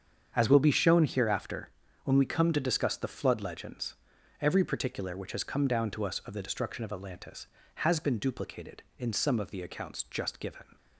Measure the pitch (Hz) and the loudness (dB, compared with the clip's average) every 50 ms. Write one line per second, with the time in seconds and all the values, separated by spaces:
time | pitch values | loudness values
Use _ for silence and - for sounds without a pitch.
0 | _ _ _ _ _ _ - 123 120 110 139 143 131 151 - - - 170 170 170 | _ _ _ _ _ _ 0 2 6 8 8 8 8 6 4 6 6 6 6 6
1 | 160 - - 131 117 110 104 90 - - 104 90 - - _ _ _ _ _ _ | 6 4 2 2 2 2 2 -2 -2 -6 -8 -8 -8 -12 _ _ _ _ _ _
2 | _ 143 135 139 135 135 - - 165 170 156 151 131 131 - - - 107 - - | _ 2 4 4 4 2 2 2 2 4 2 0 0 -2 -2 0 0 -2 -2 -2
3 | - - - - - 131 120 107 104 90 82 - - 92 - - - - - _ | -6 -8 -6 0 2 2 2 2 -2 -8 -8 -8 -12 -12 -12 -12 -12 -12 -14 _
4 | _ _ _ _ _ _ _ _ 143 147 151 196 170 - - 113 - 123 - - | _ _ _ _ _ _ _ _ -2 2 2 2 2 2 -2 -2 -2 -4 -4 -4
5 | 95 92 87 95 95 - - 101 - - - 143 143 127 120 113 113 107 - 107 | -6 -6 -6 -8 -8 -8 -8 -8 -8 -4 0 0 0 2 2 0 0 -2 -2 -4
6 | 107 92 - - - - 101 104 92 - - - 127 - - - 113 104 104 92 | -4 -4 -4 -6 -10 -8 -8 -8 -6 -6 -4 -6 -6 -6 -4 -8 -6 -6 -6 -8
7 | 95 95 90 90 - - - - - _ _ _ _ _ _ - - 160 175 151 | -8 -10 -12 -12 -14 -16 -14 -16 -18 _ _ _ _ _ _ -2 0 2 2 2
8 | - 147 123 107 - 135 - - 95 - - - 82 - - - - _ _ - | 2 0 0 0 0 -2 -2 -2 -8 -8 -8 -12 -12 -12 -14 -18 -20 _ _ -6
9 | 123 117 107 - - 151 127 110 101 87 - 95 87 87 - - 95 80 - - | -4 -2 -2 0 0 0 0 0 -2 -4 -6 -8 -8 -8 -8 -10 -10 -10 -8 -10
10 | - _ - - 92 - - - - 95 - - - _ - _ _ _ _ | -10 _ -6 -4 -4 -6 -6 -6 -8 -8 -8 -10 -20 _ -20 _ _ _ _